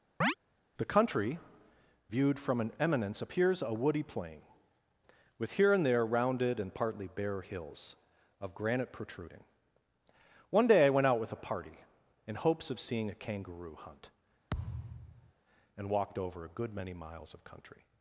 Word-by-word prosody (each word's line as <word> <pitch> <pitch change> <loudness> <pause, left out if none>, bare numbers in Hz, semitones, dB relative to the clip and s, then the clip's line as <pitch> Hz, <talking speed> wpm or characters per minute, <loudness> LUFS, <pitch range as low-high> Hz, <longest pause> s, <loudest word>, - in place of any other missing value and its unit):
The - - -2
country, 170 - +2 0.7
viewed 140 +4 +2
from 135 -4 -1
an 110 0 -2
eminence, 130 -10 0
appears 180 0 +2
a 115 - -3
woody 150 +7 +1
plain, 85 - -9 1.0
with 115 - -5
here 200 0 +6
and 180 -8 +4
there 120 -2 +4
rounded 125 +1 +1
and 95 -2 -5
partly 110 -4 -3
bare 100 -1 -5
hills - - -11 0.5
of 100 -3 -10
granite 120 +4 -1
protruding. - - -13 1.1
One 215 +6 +6
day 220 -11 +9
I 140 - +5
went 135 0 +5
out 125 -3 +4
with 110 - -6
a - - -9
party, - - -7 0.5
in 110 0 -8
hopes 160 +2 +1
of 125 - -5
seeing 110 -4 -3
a - - -14
kangaroo 90 -6 -9
hunt, - - -18 1.7
and 100 0 -8
walked 100 -1 -1
over 90 -2 -7
a 80 - -13
good 115 +4 -6
many 95 -2 -8
miles 80 -2 -14
of - - -21
country. - - -20
115 Hz, 155 wpm, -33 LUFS, 100-140 Hz, 1.7 s, day